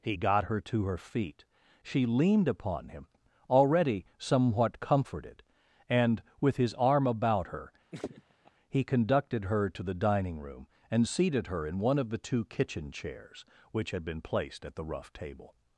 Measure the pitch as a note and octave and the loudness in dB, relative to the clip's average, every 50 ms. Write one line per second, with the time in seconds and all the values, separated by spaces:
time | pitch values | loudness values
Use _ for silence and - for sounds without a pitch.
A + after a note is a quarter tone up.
0 | _ A2+ G#2 F2 F2+ G2 G2+ G#2 G2 - G#2+ G#2 - - - A2 G2 F#2+ F#2 E2 | _ -4 -4 0 2 4 4 2 2 0 -4 -4 -2 -2 -2 0 0 0 -4 -6
1 | - - - A#2+ G#2+ D2+ - - - _ _ _ _ _ _ _ _ - - C#3+ | -8 -6 -4 -4 -4 -4 -8 -16 -20 _ _ _ _ _ _ _ _ -2 0 0
2 | B2+ A#2 A#2 B2 D#3 F#3+ G#3+ G#3+ F#3 C3+ A2 - - G2+ F2 C#2 A#1+ - D#2 D2 | 2 2 4 4 4 4 4 4 4 2 0 -2 -4 -6 -6 -6 -8 -10 -14 -14
3 | C#2 _ _ _ _ _ _ _ _ - B2+ C3 C#3 C#3 D3+ F3 F3 C#3 A2 F#2 | -16 _ _ _ _ _ _ _ _ 4 6 6 6 6 4 4 2 2 0 -2
4 | - _ _ _ - - D3 C3 B2+ B2 G#2+ A2 A#2 G#2 - - - - D3 C#3 | -6 _ _ _ -2 2 4 4 4 4 4 2 2 0 0 -8 0 2 2 2
5 | C3 - - D2+ - - - - _ _ _ _ _ _ _ _ _ _ B2 B2 | 2 -2 -8 -12 -12 -14 -20 -20 _ _ _ _ _ _ _ _ _ _ 2 4
6 | A#2+ A#2 A2+ G#2 - _ _ _ - C#3 - - B2 A2+ - - B2 B2+ C#3+ C#3+ | 4 4 2 0 -4 _ _ _ 0 0 2 2 0 0 0 0 2 2 4 4
7 | C#3 B2+ A#2 G#2+ A2 A#2 A2 G2 E2+ - - C#2+ C#2+ - _ _ _ _ - - | 2 0 0 0 0 0 0 0 -2 -4 -10 -12 -12 -14 _ _ _ _ -12 -10
8 | - - - - _ _ _ _ _ - _ _ _ _ - C#3 B2+ - C#3 A#2+ | -10 -10 -12 -16 _ _ _ _ _ -20 _ _ _ _ -2 -2 0 2 2 2
9 | A2+ G#2 C3+ C#3+ - _ - A2+ F#2+ F#2 A2 G#2 G2+ F#2+ - - G2 F#2 F#2 F2 | 4 4 2 2 2 _ -4 -4 -2 -2 0 0 0 -2 -4 -6 -6 -6 -4 0
10 | A2 G#2+ G#2 G2+ F#2+ F2+ E2 D2+ C#2+ C#2 C2 D2 D#2 _ _ _ _ _ A2+ A2+ | 0 2 2 2 0 -4 -6 -8 -10 -12 -14 -14 -18 _ _ _ _ _ 0 0
11 | A#2 - - - F3+ F#3+ C#3+ A#2+ G2 - F#2 E2+ D2+ D2+ E2+ F#2+ G2+ B2 C#3+ D3 | 2 2 2 0 0 2 2 -2 -2 -2 -4 -4 -4 -4 -4 -2 0 0 0 0
12 | B2+ G#2+ A2+ G#2+ - - C3+ A#2+ A2 _ - - - - - - D2+ C#2+ - - | -2 -4 -6 -8 -4 -2 -2 -2 -2 _ -4 -4 -4 -4 -4 -10 -10 -10 -12 -10
13 | - D#2+ - - G#2+ - - - - _ _ - _ _ - A2+ G#2+ - - F#2 | -10 -10 -10 -10 -16 -18 -20 -20 -20 _ _ -20 _ _ -4 -4 -4 -4 -6 -6
14 | D#2 E2+ D#2+ D#2+ - - - G#2 D#2 C2+ - - - D2+ - - D#2+ D#2 D2+ C2+ | -6 -6 -8 -8 -6 -2 -2 -2 -2 -4 -10 -14 -14 -12 -10 -10 -8 -6 -8 -8
15 | - - _ - F2 D2 C2 - - - _ _ _ _ _ | -10 -14 _ -12 -12 -12 -12 -14 -18 -20 _ _ _ _ _